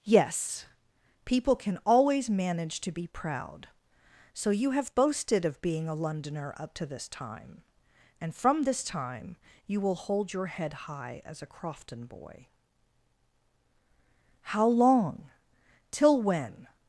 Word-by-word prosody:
Yes; - - +3 0.6
people 255 +1 +3
can 200 -5 -4
always 260 +3 +5
manage 175 -5 -2
to 185 - -5
be 170 +1 -7
proud: - - -8 0.7
so 215 - -2
you 230 +7 +2
have 275 -1 -2
boasted 250 -7 +3
of 150 -6 -3
being 160 -2 -2
a 160 - -4
Londoner 150 -2 -6
up 155 +2 -12
to 165 - -6
this 135 -4 -10
time; - - -13 0.6
and 165 -1 -6
from 275 +5 +3
this 265 -1 0
time 125 +9 -7 0.3
you 205 0 -2
will 195 -2 +1
hold 200 +1 -3
your 190 -1 -4
head 155 -3 -6
high 145 -2 -10
as 155 -1 -14
a - - -10
Crofton 135 -7 -12
boy." - - -19 1.9
"How 215 +2 +1
long? 245 0 +5 0.6
Till 295 -4 +6
when?" 165 - -2
190 Hz, 135 wpm, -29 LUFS, 155-245 Hz, 1.9 s, Till